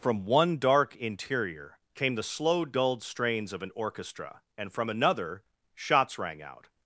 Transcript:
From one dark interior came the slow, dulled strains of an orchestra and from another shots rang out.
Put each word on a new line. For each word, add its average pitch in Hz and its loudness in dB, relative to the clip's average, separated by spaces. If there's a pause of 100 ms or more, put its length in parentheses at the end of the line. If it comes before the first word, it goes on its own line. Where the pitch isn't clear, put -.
From 110 0
one 156 4
dark 135 4
interior 98 -6 (160)
came 131 -2
the 110 -4
slow, 165 0
dulled 127 0
strains 113 -2
of 90 -8
an 95 -8
orchestra 98 -8 (160)
and 98 -8
from 113 -2
another 107 0 (320)
shots - 2
rang 82 -6
out. 67 -16 (160)